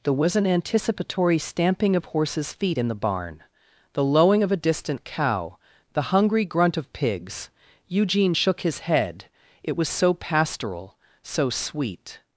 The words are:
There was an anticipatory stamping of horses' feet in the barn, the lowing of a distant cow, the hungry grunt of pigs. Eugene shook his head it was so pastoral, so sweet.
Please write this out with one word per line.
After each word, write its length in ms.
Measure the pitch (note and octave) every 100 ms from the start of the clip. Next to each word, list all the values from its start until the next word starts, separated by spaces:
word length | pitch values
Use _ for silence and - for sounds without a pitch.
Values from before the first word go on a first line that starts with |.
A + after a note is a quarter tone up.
There 100 | -
was 220 | C3+ E3
an 120 | G#3+ G3
anticipatory 880 | F3 - A3 - - - - F3 E3
stamping 580 | - - F3 F#3+ G3+
of 100 | F#3
horses' 480 | - D#3+ D3+ - D3
feet 260 | - F#3+ C#3
in 100 | A#2+
the 80 |
barn, 480 | G#2+ G#2+ F#2+ F2 D#2 - _ _ _ _
the 100 | -
lowing 400 | C#3 D3 F3+ G#3
of 80 | G3
a 60 | F#3
distant 460 | E3 D#3+ - C#3
cow, 520 | - - C#3 G2+ E2+ - _ _ _
the 100 | - C3
hungry 320 | F#3+ G#3 A3
grunt 320 | F#3 E3 F3 -
of 160 | -
pigs. 560 | - C3 F#2+ F2+ - - _ _ _ _
Eugene 460 | F#3 G3+ G3 F#3+
shook 280 | E3 - F3+
his 180 | F3 -
head 460 | - D3+ F#2+ E2 - _ _ _ -
it 80 | E3
was 140 | D#3+
so 240 | - F3+
pastoral, 840 | F3 - D#3 D#3 - A2+ F2 F#2+ _ _ _
so 280 | - - C3+
sweet. 680 | - - D3+ B2 F2 - - _